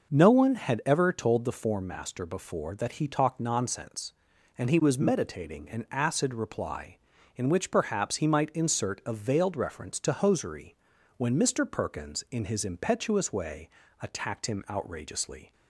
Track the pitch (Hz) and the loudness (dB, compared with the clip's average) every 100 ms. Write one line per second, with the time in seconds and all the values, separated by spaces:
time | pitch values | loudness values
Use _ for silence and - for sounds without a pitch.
0 | _ 143 185 254 269 247 - 113 - 151 | _ 8 10 10 6 2 0 0 2 4
1 | 180 175 117 117 123 - 113 104 90 73 | 4 2 2 2 0 -4 -2 -2 -4 -8
2 | 73 - 87 95 - 85 78 101 120 - | -10 -8 -8 -8 -8 -8 -6 -4 -6 -4
3 | 147 - 131 - 117 120 123 - - - | -4 2 2 2 -2 0 0 -4 -8 -12
4 | - _ _ _ _ - 120 165 151 127 | -12 _ _ _ _ -4 2 4 4 4
5 | 180 254 - - 78 76 73 113 - 131 | 2 0 -2 -6 -10 -10 -10 -10 -6 -2
6 | 156 - 139 117 110 - 82 71 73 - | -2 0 -2 -4 -6 -6 -6 -8 -12 -20
7 | _ _ _ - 127 180 - 202 - 107 | _ _ _ -4 2 2 2 2 2 -2
8 | 101 - 156 151 151 - - - 98 98 | 0 2 4 4 2 0 0 0 -2 -4
9 | - 110 104 147 185 156 92 - 95 - | -6 -4 0 2 2 0 -4 -6 -10 -4
10 | - - 202 185 92 76 76 _ _ _ | -2 2 2 2 -2 -10 -14 _ _ _
11 | _ _ 120 135 254 - 285 - 90 - | _ _ 0 4 2 2 -2 0 -2 -4
12 | 73 73 - 120 110 107 104 85 - 233 | -10 -10 -6 -6 -2 -2 -4 -4 0 0
13 | - 208 - 101 80 73 80 _ _ _ | 2 0 0 -4 -4 -8 -16 _ _ _
14 | - - - 101 - 101 - 101 - 80 | -10 -6 -6 -4 -4 -6 -4 -6 -6 -10
15 | - - - 69 - _ | -8 -8 -8 -10 -18 _